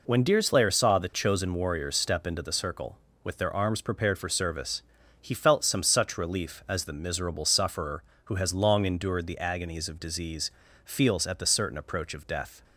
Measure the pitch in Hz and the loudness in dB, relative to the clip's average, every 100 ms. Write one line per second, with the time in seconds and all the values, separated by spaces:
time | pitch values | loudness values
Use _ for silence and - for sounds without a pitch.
0 | - 123 127 214 208 139 107 - 117 95 | 4 4 4 4 4 4 4 4 4 4
1 | 90 - 107 98 92 87 90 82 71 - | 2 -2 0 2 0 -2 0 -2 -2 -2
2 | - 87 90 85 80 - 92 - 64 - | 0 -2 -2 -4 -4 -4 -4 -6 -10 -12
3 | _ _ - - 90 98 107 110 - 104 | _ _ -10 -4 -2 0 0 0 -4 0
4 | 107 92 90 - 90 78 67 - _ _ | 0 0 -2 -2 -2 -4 -6 -8 _ _
5 | - _ - 123 156 151 - 101 87 - | -20 _ -10 2 4 4 2 0 2 2
6 | 107 - 85 92 80 - - 95 - 73 | 2 -2 -2 -2 -4 -10 -4 -4 -4 -6
7 | 87 87 87 76 76 - 95 - 76 76 | -4 -4 -4 -2 0 2 2 -2 -6 -8
8 | _ _ - 95 92 92 104 104 95 90 | _ _ -6 -2 -2 2 4 6 4 0
9 | 95 90 82 85 87 90 85 82 78 78 | -2 -2 -4 -6 -4 -4 -6 -6 -8 -8
10 | 82 82 82 78 - - - - - - | -8 -6 -6 -6 -8 -8 -20 -20 -10 2
11 | 131 92 90 92 85 - 98 71 - 90 | 4 4 0 -2 2 2 0 -4 -6 -6
12 | 78 76 - 76 64 - _ | -6 -10 -6 -6 -6 -14 _